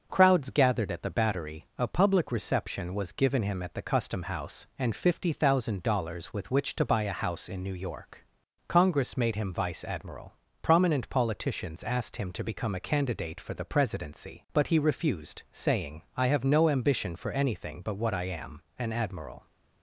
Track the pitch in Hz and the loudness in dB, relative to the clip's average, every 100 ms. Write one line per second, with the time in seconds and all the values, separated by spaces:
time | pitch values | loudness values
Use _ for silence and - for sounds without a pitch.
0 | _ - 185 185 131 - 127 120 95 87 | _ 6 8 8 4 4 4 4 -2 -2
1 | 101 101 110 95 76 78 - - 123 - | -2 2 2 0 -6 -10 -14 -4 -2 2
2 | 196 190 - 117 - 123 - - 87 98 | 4 4 2 -2 0 0 -2 -6 -4 -2
3 | 95 - 135 127 101 92 87 - - 131 | -4 0 2 2 0 -2 -4 -6 0 0
4 | - 95 87 85 73 - - - 123 - | 0 -4 -4 -6 -6 -8 -10 -4 -2 2
5 | 180 - 175 143 143 135 120 98 113 104 | 0 0 -4 2 2 2 0 -2 0 0
6 | 82 85 - 104 - 135 - - 127 110 | -2 -6 -6 -8 0 0 0 -2 2 2
7 | 107 92 98 85 - 92 95 92 90 76 | 0 -2 -2 -2 -4 -4 -4 -4 -6 -8
8 | - - _ _ _ _ - 170 185 143 | -12 -20 _ _ _ _ 2 4 6 2
9 | 123 - 117 107 101 87 90 85 - 90 | 0 0 0 0 -2 -2 -2 -4 -4 -6
10 | 87 67 52 _ _ _ - 170 180 143 | -6 -12 -12 _ _ _ 2 4 4 2
11 | - 135 117 107 143 - 95 92 104 123 | 0 0 0 0 -2 -4 -6 -6 -4 -2
12 | - - 95 - 104 - 117 92 - 147 | -4 -4 -6 -4 -4 -2 -2 -2 -2 0
13 | 131 101 82 82 - 92 87 147 131 95 | 0 -2 -6 -8 -10 -8 -2 2 2 0
14 | 80 - - - _ 147 143 160 151 - | -6 -10 -12 -14 _ 0 4 4 4 2
15 | 160 87 - - - - - 113 76 76 | 0 0 -6 -12 -10 -2 0 0 -2 -10
16 | - - 127 143 135 147 165 139 123 131 | -10 -2 0 2 4 4 4 4 2 0
17 | 90 80 113 127 139 101 82 82 98 101 | -2 -4 -4 0 0 -2 -6 -6 -6 -2
18 | 113 95 90 85 - 76 _ - 113 113 | -2 0 -2 -4 -8 -12 _ -6 -4 -2
19 | 107 90 67 64 _ _ _ _ | -2 -4 -8 -12 _ _ _ _